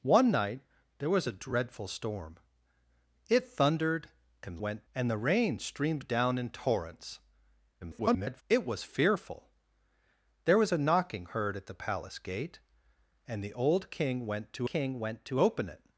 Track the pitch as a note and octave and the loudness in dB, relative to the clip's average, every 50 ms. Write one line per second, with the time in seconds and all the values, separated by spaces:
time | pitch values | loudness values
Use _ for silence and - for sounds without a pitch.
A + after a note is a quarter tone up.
0 | - B2+ E3 A#3 C4 B3 F3 A#2 G2+ G2+ A#2 C3 _ _ _ _ _ _ _ _ | 4 6 6 6 6 6 4 4 2 0 -4 -8 _ _ _ _ _ _ _ _
1 | C#3+ D#3 G3 F#3+ - B2+ G2 F#2 - C3 A#2+ A#2+ B2 A#2+ - - G#2 F#2+ - - | -2 0 0 2 0 -2 -6 -6 -8 -2 0 0 0 -2 -6 -10 -8 -8 -6 -6
2 | - A2 G#2+ G2 E2 D#2+ D#2+ - _ _ _ _ _ _ _ _ _ _ _ _ | -4 -4 -4 -4 -8 -10 -14 -18 _ _ _ _ _ _ _ _ _ _ _ _
3 | _ _ _ _ _ - A3+ B3 B3 - - - C#3 C#3+ E3 D#3 D#3+ D#3+ D#3+ E3 | _ _ _ _ _ 2 2 2 2 0 0 2 2 4 4 2 0 0 -2 -2
4 | - - _ _ _ _ _ _ - - F2+ E2 G#2 G#2 G#2+ A#2 _ _ _ C3 | -6 -12 _ _ _ _ _ _ -12 -12 -8 -4 -4 -4 -4 -6 _ _ _ -2
5 | B2 A#2+ A2+ G#2 A2+ C3+ F#3 A#3+ A#3+ E3 A2+ G2+ - - - - C#3 D#3 D#3+ C#3+ | 0 0 0 0 2 2 2 2 2 0 -2 -4 -6 -10 -4 -2 -2 0 0 -2
6 | B2 - A#2+ A#2+ B2 B2+ B2+ B2+ B2 A2+ - - - C#3 A#2 G2 E2 E2 E2+ _ | -2 -2 0 2 2 2 0 -2 -4 -6 -8 -4 0 2 2 2 0 -6 -12 _
7 | - - - - _ _ _ _ _ _ _ _ _ _ _ _ F2 E2+ E2 - | -16 -16 -16 -18 _ _ _ _ _ _ _ _ _ _ _ _ -14 -12 -6 -2
8 | A2 - - F#2+ F#2+ B2 B2 - _ _ A3 B3+ F#3 B2+ G#2+ - - - - - | 0 2 2 0 -2 -6 -8 -10 _ _ 2 2 2 -2 -4 -6 -6 -8 0 2
9 | C#3+ F#3+ G#3+ F3+ - - - - _ _ _ _ _ _ _ _ _ _ _ _ | 2 2 2 0 -4 -12 -14 -14 _ _ _ _ _ _ _ _ _ _ _ _
10 | _ _ _ _ _ _ _ _ _ D#3+ F3+ A3 A3 - F#3 D#3 C#3+ D3+ E3 F#3 | _ _ _ _ _ _ _ _ _ 6 6 6 6 4 2 2 4 4 4 4
11 | F3 - - F#2+ F2 - - A2+ G#2 G2+ G2 G2+ - - G2 _ - - G2+ F2+ | 2 0 -8 -10 -10 -6 -4 -2 -2 -2 -4 -6 -8 -10 -12 _ -4 -4 -4 -4
12 | D#2+ G2 - - - F#2+ F#2 G#2 C#3+ F3 - - _ _ _ _ _ _ _ _ | -6 -10 -14 -12 -8 -6 -4 -4 -6 -8 -10 -18 _ _ _ _ _ _ _ _
13 | _ _ _ _ _ - A#2 G#2 G2 G#2 - B2 B2 C#3+ E3+ G3 F#3 - - - | _ _ _ _ _ -8 -6 -6 -6 -8 -4 0 2 2 2 2 -2 -6 -6 -4
14 | D#3+ C3+ B2+ B2+ A#2+ G#2+ G#2 G#2+ A2 _ - - B2 - - D#3+ C#3 C3 C3 B2 | -2 -2 -2 -4 -4 -4 -4 -4 -6 _ -8 -6 -6 -4 -4 -4 -4 -4 -4 -4
15 | A2 A2 A2+ A2+ _ - C3 B2+ E3+ A3 - - A2 E2 D2 - _ _ _ | -6 -6 -6 -8 _ -4 2 2 2 4 2 -2 -6 -6 -8 -14 _ _ _